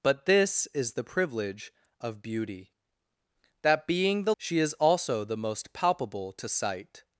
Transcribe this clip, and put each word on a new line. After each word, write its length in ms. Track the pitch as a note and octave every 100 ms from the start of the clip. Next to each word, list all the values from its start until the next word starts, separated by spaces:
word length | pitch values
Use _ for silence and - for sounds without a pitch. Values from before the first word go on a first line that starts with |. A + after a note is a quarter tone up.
But 220 | - C#3
this 420 | - G3 G3 - -
is 200 | D3 A#2+
the 100 | -
privilege 680 | A#2 - F3 A2+ G2+ G2+ - _ _ _
of 240 | A#2+ G#2+
beauty, 480 | A2+ A2+ G#2 F#2+ F#2+ _ _ _ _ _ _ _ _ _
that 240 | D3+ D#3 -
being 380 | F3 F#3+ G3+
the 100 | G3+ G#3+
she 220 | - E3+
is 140 | D3+
also 500 | - D3+ F3 - A#2
the 140 | G#2 A2
most 360 | A2 G#2+ -
palpable 580 | - F3 F3 A#2+ G2+ F#2+
to 140 | - A2
sight. 580 | - G#2+ F#2+ - - _